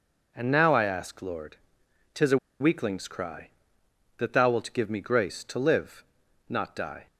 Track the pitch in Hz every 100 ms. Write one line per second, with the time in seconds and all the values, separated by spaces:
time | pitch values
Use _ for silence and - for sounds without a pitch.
0 | _ _ _ - 123 147 165 131 104 92
1 | - - 95 85 76 - _ _ _ _
2 | _ - 147 131 _ _ 160 - 107 95
3 | - - 87 78 - _ _ _ _ _
4 | _ - 117 135 127 117 - - 104 107
5 | - 123 92 - - 123 143 123 - -
6 | _ _ _ _ _ 120 92 - 82 71
7 | -